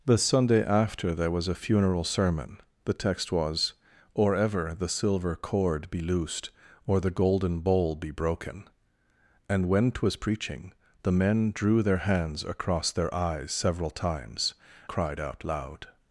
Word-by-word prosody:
The 125 -6 +6
Sunday 120 -2 +5
after 100 -3 +1
there 85 0 0
was 85 0 -1
a 90 - 0
funeral 95 -2 +2
sermon: 85 -7 0 0.3
the - - +1
text - - -2
was, 80 -2 +1 0.4
"Or 105 -2 +4
ever 95 -6 0
the 90 +1 -4
silver 90 -2 0
cord 90 -3 -1
be 90 - -4
loosed, 85 -1 -2 0.4
or 95 - +4
the 95 0 -1
golden 95 -2 +2
bowl 90 -2 +2
be 80 0 -8
broken;" 80 +3 -5 0.8
and 95 -2 +1
when 100 +7 +4
'twas 100 -5 0
preaching 105 +2 -5 0.3
the - - +1
men 105 +4 +3
drew 105 +2 +3
their 100 -1 +1
hands 80 -6 0
across - - -1
their - - -2
eyes 85 -3 -3
several 85 -3 0
times, 80 -7 -2 0.3
cried - - -3
out - - -7
loud. - - -6
90 Hz, 155 wpm, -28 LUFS, 85-100 Hz, 0.8 s, The